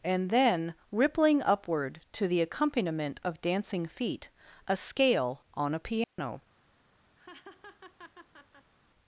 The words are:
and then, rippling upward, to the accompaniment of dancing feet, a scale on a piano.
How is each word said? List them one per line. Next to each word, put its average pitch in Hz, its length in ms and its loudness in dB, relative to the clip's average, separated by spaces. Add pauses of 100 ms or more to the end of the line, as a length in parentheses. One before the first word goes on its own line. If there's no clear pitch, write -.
and 185 280 0
then, 190 420 2 (200)
rippling 302 480 4
upward, 151 580 0 (140)
to 202 120 0
the 175 140 2
accompaniment 165 840 -2
of 170 200 -6
dancing 180 440 -2
feet, 170 440 -8 (360)
a 190 120 -2
scale 156 640 0 (140)
on 147 180 -2
a 160 60 -4
piano. 147 600 -6 (2750)